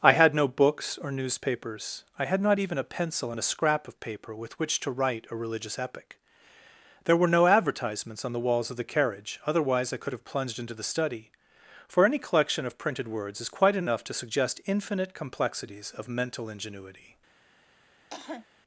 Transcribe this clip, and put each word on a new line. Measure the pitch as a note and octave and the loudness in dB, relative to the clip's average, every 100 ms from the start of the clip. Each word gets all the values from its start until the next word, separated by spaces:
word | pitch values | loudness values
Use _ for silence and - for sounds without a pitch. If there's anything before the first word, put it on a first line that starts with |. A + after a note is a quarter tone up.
I | C#3+ | 8
had | B2+ D#3+ | 8 6
no | D3+ C#3+ | 6 0
books | - C#3 D3+ - - | 6 4 4 -10 -8
or | C#3+ | -6
newspapers. | C3+ C3 - - A#2+ A#2+ G#2+ - - _ - | -4 -4 -4 -4 -4 -6 -10 -12 -12 _ -6
I | |
had | C3+ F#3+ | -2 0
not | G3+ G3+ | 2 2
even | F#3+ D3 | 0 -2
a | |
pencil | B2+ - E3+ - B2 | -4 -4 -4 -4 -6
and | A#2 | -4
a | - | -4
scrap | - D#3+ D3+ - | 0 2 2 -4
of | - | -12
paper | A#2 G#2+ - A2 | -10 -10 -10 -10
with | A2+ - | -10 -6
which | D#3 - | -4 -2
to | - | -4
write | B2+ C3 A2+ - | 0 0 -2 -8
a | A2+ | -6
religious | A2+ A2+ G#2+ - | -4 -4 -6 -6
epic. | B2+ - _ - _ _ _ - - - _ _ - | -8 -10 _ -20 _ _ _ -20 -20 -20 _ _ 2
There | E3+ | 4
were | F3 | 6
no | E3+ F3 | 8 8
advertisements | G#3 E3 - A#2 G#2+ A2+ A2 | 8 4 -2 -4 -4 -8 -8
on | B2+ | -4
the | A#2+ | -2
walls | B2 A#2+ A2+ | 2 2 0
of | A#2 | -6
the | |
carriage, | A#2 D#3 C3 G2+ G#2 - | -2 2 2 0 -12 -6
otherwise | - D#3+ C#3 B2+ B2+ | 0 0 2 0 0
I | C3 | -6
could | - | -6
have | B2+ | -8
plunged | - C#3 C3 A2+ | -6 -4 -4 -6
into | A#2 | -8
the | A2 | -8
study, | G#2 - D#3 A#2 - _ _ _ - - - | -4 -2 -2 -4 -12 _ _ _ -20 -20 -2
for | - G3+ | 4 4
any | D4 | 4
collection | - E3 C#3+ - | 2 4 4 0
of | B2+ - | -4 -4
printed | D3+ C3 A2+ | -4 -4 -4
words | A2 G2+ G#2 | -4 -6 -8
is | A#2 | -12
quite | - G3 | 4 4
enough | G3+ F3 A2+ | 4 0 -2
to | - | -2
suggest | - A#2 C#3 B2+ - - | -10 -4 0 0 -2 -2
infinite | G3+ - G3 F#3 | -2 -2 -4 -4
complexities | - C#3 - B2+ - A2+ G2+ G2+ - | -6 -12 -2 -2 -2 -12 -12 -12 -12
of | A2 | -6
mental | A#2+ B2 B2+ A2 | -4 -4 -6 -10
ingenuity. | G#2 G#2 G2+ F#2+ F#2+ - _ _ _ _ _ _ _ _ _ _ - - B3+ - _ | -8 -10 -12 -16 -18 -20 _ _ _ _ _ _ _ _ _ _ -16 -12 -14 -16 _